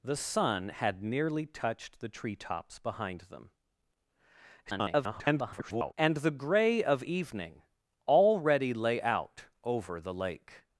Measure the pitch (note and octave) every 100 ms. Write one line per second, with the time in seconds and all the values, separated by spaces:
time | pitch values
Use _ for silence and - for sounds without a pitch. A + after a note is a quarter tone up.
0 | A#2+ C#3+ - F3+ D3 G2 G2 - A2+ F#2
1 | G#2+ C3 D#3+ D#3 D3+ - A#2 A#2 - -
2 | A2+ - A#2 G2+ - E2+ - - A#2 G#2+
3 | G2+ F2+ F#2 B1+ A#1 _ _ _ _ _
4 | _ _ _ - - - - G2 G2+ D3
5 | C3 - - D3+ A#2+ - - A2 C#3 -
6 | D#3 D3+ D#3+ C#3 C#3 G3+ A3+ A#3 C#3 C#3
7 | C#3 F3+ E3 G#2+ E2+ D2 _ _ _ _
8 | - D3+ G3+ G#3+ D3+ C#3+ C3 A2+ A2+ A#2+
9 | A2+ G2+ - - - _ A#2+ A#2+ F#2 E2+
10 | F2 F#2 F#2 E2 - - _